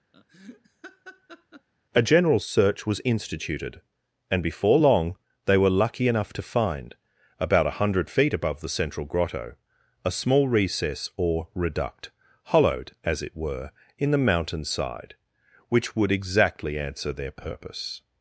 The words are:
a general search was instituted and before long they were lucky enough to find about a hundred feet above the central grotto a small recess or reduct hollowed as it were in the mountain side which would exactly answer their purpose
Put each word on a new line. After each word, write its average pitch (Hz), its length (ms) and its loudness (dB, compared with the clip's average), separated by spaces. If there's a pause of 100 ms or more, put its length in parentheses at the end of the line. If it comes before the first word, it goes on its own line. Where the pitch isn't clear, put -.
(1900)
a 120 80 4
general 151 360 4
search - 460 2
was 104 180 -2
instituted 78 760 -4 (500)
and 92 120 0
before 101 360 2
long 101 400 2 (300)
they 98 100 4
were 95 260 4
lucky 123 260 0
enough 113 260 -2
to - 100 -8
find 78 520 -4 (440)
about 82 280 2
a 73 120 -4
hundred 95 300 0
feet 139 240 0
above 80 300 -4
the 76 80 -8
central 76 360 -4
grotto 73 500 -4 (460)
a 90 80 -2
small 135 380 2
recess 92 680 0
or 82 360 -2
reduct 80 540 -4 (360)
hollowed 78 480 2 (120)
as 80 180 -2
it - 140 -12
were 71 340 -6 (280)
in 143 140 0
the 139 140 2
mountain 85 380 0
side - 520 -6 (540)
which - 260 2
would 101 160 2
exactly 92 680 0
answer 71 340 -6
their 67 200 -8
purpose - 680 -12 (180)